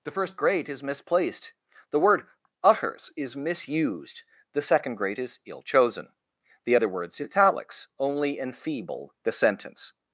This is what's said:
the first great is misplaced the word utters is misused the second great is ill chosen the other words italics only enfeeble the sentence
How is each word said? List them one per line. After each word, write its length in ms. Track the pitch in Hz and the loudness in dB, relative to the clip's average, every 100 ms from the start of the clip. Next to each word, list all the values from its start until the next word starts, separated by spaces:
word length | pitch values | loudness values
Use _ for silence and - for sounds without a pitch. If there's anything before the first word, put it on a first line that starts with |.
the 80 | - | -8
first 240 | 185 180 | -4 -6
great 320 | - 156 196 147 | 0 0 0 -4
is 140 | 135 | -8
misplaced 720 | 139 139 - 175 147 - - _ _ - _ | -8 -8 0 0 2 -4 -16 _ _ -20 _
the 80 | 151 | 2
word 260 | 190 180 - _ _ _ | 4 4 0 _ _ _
utters 480 | 190 220 101 - - | 4 4 0 -8 -12
is 200 | - 135 | -8 -6
misused 880 | 135 151 175 - 151 143 87 69 - _ _ _ | -4 -6 -6 -4 0 0 -2 -10 -18 _ _ _
the 80 | 143 | -6
second 340 | 147 156 139 | 2 2 2
great 240 | 107 98 104 | -4 -4 -2
is 220 | 127 - | -8 -10
ill 160 | - 76 | -14 -14
chosen 460 | - 135 123 95 - _ _ _ _ _ | 2 4 4 0 -14 _ _ _ _ _
the 100 | - | 2
other 160 | 120 107 | 4 4
words 320 | 92 87 - | -2 -8 -8
italics 680 | 143 196 196 - - - - _ | -2 4 4 4 -8 -14 -14 _
only 420 | 139 143 147 143 | -4 0 -2 -2
enfeeble 760 | 127 123 160 143 85 65 71 _ | -8 -8 -6 -6 -6 -10 -10 _
the 80 | 113 | -4
sentence 640 | - 113 98 - - - _ _ | 2 2 2 -10 -12 -12 _ _